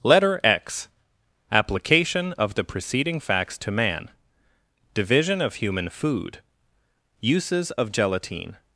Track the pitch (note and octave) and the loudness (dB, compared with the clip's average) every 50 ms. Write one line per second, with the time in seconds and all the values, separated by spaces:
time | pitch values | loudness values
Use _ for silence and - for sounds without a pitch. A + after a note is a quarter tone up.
0 | - A#2+ D3+ F#3+ G3 G3 G3 - - A2 G2+ E2 _ - - - - - _ _ | 8 8 6 8 6 2 -2 4 4 4 4 4 _ -8 -12 -12 -12 -14 _ _
1 | _ _ _ _ _ _ _ _ _ _ A2 G#2+ G#2+ - G2+ F#2 - - D#3 E3 | _ _ _ _ _ _ _ _ _ _ 2 2 2 2 -2 -4 2 4 4 4
2 | E3+ - - F3+ F3+ F#3 F3 - G#2+ G2+ - - F#2 - - F#2+ - - - B2+ | 4 0 -2 -4 -4 -4 -2 -2 -2 -2 0 -4 -6 -4 -8 -10 -6 -4 -4 -2
3 | C#3+ E3+ E3 D3+ - - G2 F#2 F#2 - - - - G#2+ G2+ A2 A#2 G2+ E2 - | -2 -2 -4 -6 -2 0 0 0 0 -4 -8 -10 -8 -4 -2 0 0 0 -2 -4
4 | - - _ _ _ _ _ _ _ _ _ _ _ _ _ _ _ _ _ A2 | -10 -14 _ _ _ _ _ _ _ _ _ _ _ _ _ _ _ _ _ -4
5 | G2+ F#2 B2 C#3+ D#3+ F3+ G3 F#3+ D#3+ G#2+ - - A2+ G2+ F#2+ F#2+ F2 E2+ - - | 0 4 4 2 4 2 -2 -2 -2 -4 -4 -4 -4 -4 -2 -4 -4 -6 -8 -4
6 | - D3+ C#3 G2 - - - - _ _ _ _ _ _ _ _ _ _ _ _ | -4 -2 -2 -4 -6 -8 -12 -16 _ _ _ _ _ _ _ _ _ _ _ _
7 | _ _ _ _ - A2+ D3+ F#3 - - F3+ F3 F3 - - - B2 G#2+ G2+ - | _ _ _ _ 0 0 0 0 0 -2 -4 -4 -4 -4 -4 -4 -4 -2 0 0
8 | G#2 G2 F#2+ F#2+ - - - E2+ F2 E2 - _ _ _ _ | 2 2 0 -2 -4 -8 -10 -10 -10 -12 -16 _ _ _ _